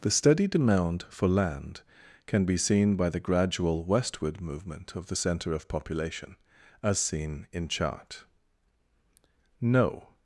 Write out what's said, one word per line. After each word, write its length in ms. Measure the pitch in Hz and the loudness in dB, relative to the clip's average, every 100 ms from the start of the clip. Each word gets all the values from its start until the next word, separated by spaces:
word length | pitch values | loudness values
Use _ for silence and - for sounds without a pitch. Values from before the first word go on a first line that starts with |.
The 100 | 107 | 2
steady 360 | - 147 160 196 | 4 4 4 2
demand 560 | 180 123 95 85 87 - | 2 4 4 2 -2 -8
for 180 | - 95 | -2 2
land 540 | 95 92 69 73 82 _ - - - | 2 0 -4 -12 -16 _ -20 -20 -20
can 180 | - 110 | -2 0
be 140 | 90 90 | 2 2
seen 380 | - 101 104 | 4 4 4
by 140 | 95 87 | 4 0
the 100 | 85 | -2
gradual 680 | 92 90 92 - 85 82 | 0 2 2 0 0 0
westward 560 | 85 107 120 - 78 76 | 0 0 0 -4 -6 -6
movement 540 | 82 73 95 76 90 | -10 -10 -10 -14 -12
of 120 | 92 82 | -12 -6
the 80 | |
center 380 | 92 95 85 87 | -2 0 -2 -2
of 140 | 78 - | -6 -4
population, 720 | 76 - 80 80 - - - _ _ - _ | -8 -4 -4 -4 -8 -14 -20 _ _ -20 _
as 160 | 107 98 | -2 0
seen 500 | - 78 78 73 - | -2 -4 -4 -8 -10
in 160 | 87 82 | -8 -6
chart 580 | - 80 - - - - _ _ _ _ _ _ _ _ _ _ _ _ _ | -4 -4 -4 -16 -20 -20 _ _ _ _ _ _ _ _ _ _ _ _ _
No. 520 | 120 127 104 - - _ | 2 4 4 0 -16 _